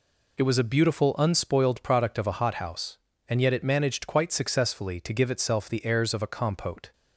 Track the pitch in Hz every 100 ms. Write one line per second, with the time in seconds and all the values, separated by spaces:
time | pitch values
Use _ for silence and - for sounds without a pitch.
0 | _ _ _ - 135 127 113 135 160 -
1 | 143 - 156 170 - 135 131 123 - 123
2 | 117 - 101 92 120 - 87 87 - -
3 | _ _ _ 120 127 127 131 143 143 -
4 | - 151 - - 131 - 120 - 95 87
5 | - 113 127 123 - 110 - 113 113 113
6 | 113 107 104 - 113 95 92 85 - _
7 | _